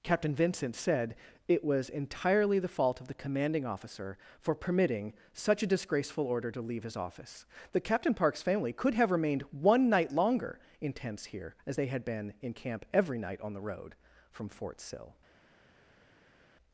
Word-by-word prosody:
Captain 165 -3 +1
Vincent 160 -6 +1
said 115 -1 0 0.3
it 175 - +4
was 135 -3 +1
entirely 195 +8 +3
the 185 - -2
fault 130 -8 +1
of 130 - -15
the 140 - -8
commanding 140 +2 -1
officer 95 -2 -8 0.2
for 160 - 0
permitting 170 - +1 0.2
such 210 -1 +2
a 220 - +1
disgraceful 155 -5 0
order 120 -2 -2
to 125 - -7
leave 115 0 -6
his 115 -1 -8
office; 90 -1 -9 0.3
the - - +3
Captain 225 - +2
Park's 160 -8 +2
family 185 - +1
could 265 - +1
have 235 -3 +5
remained 150 -6 +2
one 210 - +6
night 190 -6 +4
longer 220 +8 +2 0.2
in 150 -3 -4
tents 115 -7 -8
here, - - -11
as 140 - -5
they 140 -3 0
had 130 -3 -4
been 105 -3 -5
in 120 -3 -6
camp 115 -5 -7
every 185 - +4
night 95 -3 -7
on 105 -1 -7
the 100 - -9
road 105 -2 -9 0.4
from - - -9
Fort - - -10
Sill. - - -11
145 Hz, 175 wpm, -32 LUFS, 120-185 Hz, 0.4 s, one